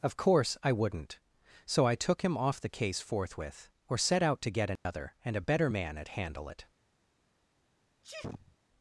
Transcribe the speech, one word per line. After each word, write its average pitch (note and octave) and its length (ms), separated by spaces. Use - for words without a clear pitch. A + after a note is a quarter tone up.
Of - 140
course, E3 460
I C#3 80
wouldn't; F2+ 480
so - 200
I A#2+ 100
took - 280
him F3 140
off C3 220
the A2 100
case G2 320
forthwith, - 680
or B2 100
set F3+ 260
out D3+ 180
to A#2 100
get G2+ 180
another F2 540
and A#2 120
a G#2 60
better D3+ 280
man F2+ 320
at D2+ 100
handle D#2 400
it. - 200